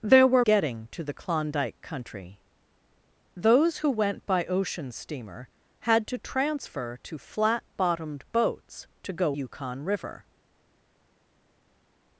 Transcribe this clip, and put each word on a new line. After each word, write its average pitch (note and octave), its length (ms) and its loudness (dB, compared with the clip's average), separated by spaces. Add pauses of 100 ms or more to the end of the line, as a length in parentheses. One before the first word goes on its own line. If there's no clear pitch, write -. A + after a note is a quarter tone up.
There C4 220 8
were B3 180 4
getting C#3+ 480 2
to E3 120 -8
the C#3 100 -6
Klondike D3+ 680 -2
country. G2+ 600 -10 (920)
Those B3 420 4
who D4 120 2
went G#3 380 -2
by F#3 180 2
ocean F3 460 -2
steamer A2+ 580 -10 (300)
had A3+ 260 2
to B3 140 -6
transfer C4 800 -6
to - 160 -12
flat G#3+ 460 -2 (140)
bottomed E3 540 -2
boats F#3+ 540 -2 (160)
to F3+ 120 -8
go D#3+ 240 0
Yukon C3+ 560 -6
River. - 400 -4 (1900)